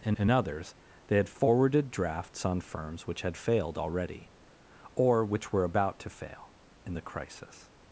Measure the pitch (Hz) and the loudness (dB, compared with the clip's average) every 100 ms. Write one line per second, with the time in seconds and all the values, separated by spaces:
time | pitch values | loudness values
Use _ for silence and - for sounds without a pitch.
0 | 110 104 104 127 85 73 87 - - - | 0 2 4 4 2 -6 -12 -16 -20 -20
1 | - 101 95 - - 120 135 147 139 - | 2 2 2 0 4 4 4 2 0 -4
2 | 85 80 - - 95 90 - 82 78 82 | -4 -4 -8 -4 -2 -2 -4 -10 -8 -10
3 | - 85 92 80 - 117 80 80 80 87 | -8 -6 -6 -4 0 0 0 -4 -4 -4
4 | 90 - - - - - - - - - | -4 -10 -18 -20 -20 -20 -20 -20 -8 0
5 | 127 117 107 104 - 101 90 101 98 - | 4 4 2 -2 0 0 2 2 0 -2
6 | - - 82 - - - - - - 85 | -14 -14 -16 -16 -20 -20 -20 -16 -8 -8
7 | - - - - - - - - - | -8 -10 -10 -14 -20 -20 -20 -20 -20